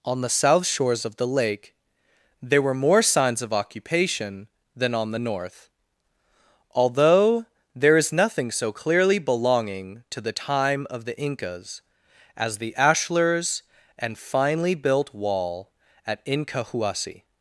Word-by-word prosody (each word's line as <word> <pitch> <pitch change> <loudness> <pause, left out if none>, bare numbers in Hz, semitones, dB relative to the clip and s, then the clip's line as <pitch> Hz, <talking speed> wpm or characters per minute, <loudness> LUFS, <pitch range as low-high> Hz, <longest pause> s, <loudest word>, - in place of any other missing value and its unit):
On 125 +1 -4
the 125 - -3
south 155 +8 +4
shores 125 -9 0
of 110 -1 -8
the 125 - -2
lake 110 -6 -2 0.7
there 140 +3 +3
were 135 -1 0
more 140 +12 +5
signs 125 - +3
of 120 -2 -7
occupation 105 - -2 0.3
than 125 -1 -1
on 110 -1 -3
the 115 - -5
north, 100 -7 -7 1.0
although 170 - +4 0.3
there 150 +5 +6
is 160 0 +2
nothing 185 - +1
so 110 0 -2
clearly 180 - +2
belonging 115 - -2
to - - -8
the 110 +1 -4
time 140 +3 -1
of 125 -2 -10
the 120 +1 -8
Incas 105 -12 -8 0.5
as 110 -2 -3
the 115 +1 -8
ashlars 170 +4 +2 0.3
and 115 -2 -6
finely 160 +7 0
built 140 -2 0
wall 95 -3 -5 0.3
at 105 0 -6
Incahuasi. 120 -8 -4
125 Hz, 135 wpm, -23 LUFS, 110-150 Hz, 1.0 s, there